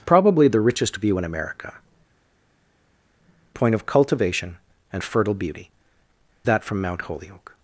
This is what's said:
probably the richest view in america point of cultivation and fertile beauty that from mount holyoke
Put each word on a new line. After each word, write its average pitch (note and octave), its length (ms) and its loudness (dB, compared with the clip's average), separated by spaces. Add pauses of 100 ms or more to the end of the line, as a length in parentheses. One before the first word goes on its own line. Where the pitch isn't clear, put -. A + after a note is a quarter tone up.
probably F3+ 420 6
the A2 140 2
richest A#2 360 0
view G2+ 200 0
in F2+ 60 -4
america E2 500 -10 (1800)
point A#2 220 0
of G#2 120 -4
cultivation G2 680 0 (360)
and F#2 100 -6
fertile G#2 320 0
beauty F#2 360 -10 (760)
that A2 200 0
from G2+ 160 -6
mount F2 220 -6
holyoke F2+ 500 -16 (100)